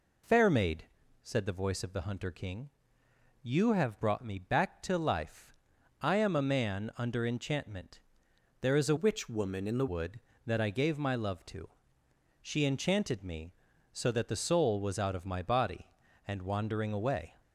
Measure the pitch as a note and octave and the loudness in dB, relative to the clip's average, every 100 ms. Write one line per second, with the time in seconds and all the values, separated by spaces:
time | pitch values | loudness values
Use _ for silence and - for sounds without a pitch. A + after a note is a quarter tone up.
0 | _ _ - A#3 G#3+ C3+ F2+ D#2+ - _ | _ _ 4 6 8 6 2 0 -10 _
1 | _ _ - A#2 G2+ F#2 G2 F#2 F#2 F#2+ | _ _ -2 -2 -2 -2 0 0 -4 -4
2 | F2 F#2+ F#2 - F#2 G2 C#3+ _ _ _ | -4 -4 -6 -6 -8 -8 -12 _ _ _
3 | _ _ _ _ A2+ C#3+ A#3 G3+ C3 G#2 | _ _ _ _ -2 2 4 2 0 0
4 | G#2+ G#2+ A2+ F#2+ F#2 C3+ F#3+ - - F3+ | 0 0 -4 -8 0 0 0 -4 -4 -2
5 | D#3 F2+ D#2 - - _ _ _ _ _ | 0 -2 -4 -12 -20 _ _ _ _ _
6 | C#3 G3+ G#3+ D#3 C#3 C#3 A2 F#2+ A2 - | 0 2 2 2 2 2 0 -2 -6 -4
7 | A#2+ A#2+ A#2 A#2+ - D3 G#2+ G2 - - | -2 0 -2 -2 -2 -4 -4 -12 -12 -20
8 | _ _ _ _ _ _ B2+ D3 D3 D3+ | _ _ _ _ _ _ 2 4 4 4
9 | G#3+ - - A2 G2 F#2+ G2+ B2 C3+ F2 | 2 0 -4 -2 0 -2 -2 0 0 0
10 | E2 A2+ _ _ - A2+ G#2+ G2+ D3+ D3 | -4 -8 _ _ -2 0 0 0 0 0
11 | C#3+ B2+ G#2 F#2 - F2 F2 _ _ _ | -2 -2 -2 -4 -10 -14 -14 _ _ _
12 | _ _ _ _ - D#3 C#3+ C3+ - G3+ | _ _ _ _ -6 0 0 2 2 0
13 | G3+ A#2 F#2 D#2+ E2 _ _ _ _ - | 0 -4 -4 -8 -10 _ _ _ _ -2
14 | B2+ A#2 A2 G#2+ - E3+ C#3 G2+ G2+ F#2 | 0 0 -2 -4 2 4 4 2 0 0
15 | G2 F#2 F#2+ F#2 F2+ B2 G#2+ F2+ - _ | 0 -2 -4 -4 0 2 0 -4 -14 _
16 | _ _ - G2+ F#2 G2+ G#2+ G#2+ G#2+ G#2 | _ _ -8 -6 -2 -2 0 -2 -2 -2
17 | A#2 A2+ D#2+ _ _ | -2 -2 -6 _ _